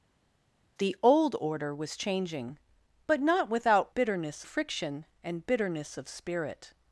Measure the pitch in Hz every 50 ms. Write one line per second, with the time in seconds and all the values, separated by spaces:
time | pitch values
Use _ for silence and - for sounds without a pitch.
0 | _ _ _ _ _ _ _ _ _ _ _ _ _ _ _ - 196 196 - _
1 | - 240 285 320 320 285 - - - 156 156 147 147 147 147 143 156 147 - -
2 | - 214 190 190 185 175 160 143 120 120 151 - _ _ _ _ _ _ _ _
3 | _ - 311 262 277 311 339 381 311 202 220 233 - 240 214 196 - - _ 247
4 | 254 214 202 180 160 151 147 - - - - 302 302 - - - 180 147 143 147
5 | 160 _ _ _ - 170 175 170 160 - 254 233 208 185 170 156 147 - - 147
6 | 127 - - - _ 170 175 175 156 131 95 _ - - _ _ _ _